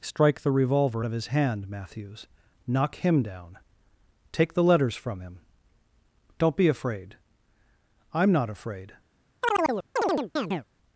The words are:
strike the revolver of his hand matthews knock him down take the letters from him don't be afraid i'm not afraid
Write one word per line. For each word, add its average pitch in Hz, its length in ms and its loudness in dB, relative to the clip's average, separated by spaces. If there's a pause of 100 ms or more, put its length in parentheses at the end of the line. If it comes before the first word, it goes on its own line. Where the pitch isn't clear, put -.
strike - 400 2
the 143 100 0
revolver 135 540 2
of 113 80 -4
his 113 140 -6
hand 117 420 -2
matthews 101 580 -12 (400)
knock 135 300 0
him 165 260 4
down 92 340 -10 (760)
take - 220 0
the 175 80 2
letters 160 340 4
from 98 240 -8
him 90 200 -14 (1000)
don't 165 180 2
be 180 120 4
afraid 107 480 -4 (960)
i'm 185 200 4
not 123 180 2
afraid 98 440 -12 (2000)